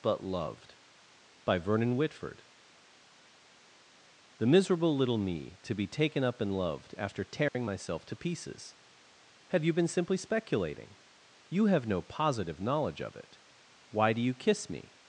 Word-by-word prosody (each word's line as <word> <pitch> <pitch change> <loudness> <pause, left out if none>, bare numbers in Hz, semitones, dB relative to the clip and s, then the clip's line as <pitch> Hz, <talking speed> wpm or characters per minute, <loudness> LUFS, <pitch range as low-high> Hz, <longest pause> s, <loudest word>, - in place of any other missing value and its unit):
But - - 0
loved! 90 -5 -6 0.7
by 95 - +3
Vernon 110 +6 +2
Whitford! 150 +3 -3 2.0
The 110 - +2
miserable 175 0 +6
little 125 -4 +2
me 85 -11 -4
to - - -4
be 100 0 -1
taken 150 +4 +1
up 125 -1 0
and 100 -3 -1
loved 85 -8 -4
after - - -4
tearing 125 -5 -1
myself 95 -6 -5
to 110 - -9
pieces! 170 +6 -7 0.7
Have 180 -4 +2
you 170 0 +4
been 170 0 +3
simply 180 +3 +1
speculating? 215 - -2 0.5
You 205 +7 +4
have 175 - +4
no 95 -5 0
positive 105 - -2
knowledge - - -1
of - - -8
it! - - -18 0.5
Why 110 +1 +4
do 115 - -2
you 125 +1 +2
kiss 210 +10 +1
me?" - - -11
125 Hz, 145 wpm, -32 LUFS, -, 2.0 s, miserable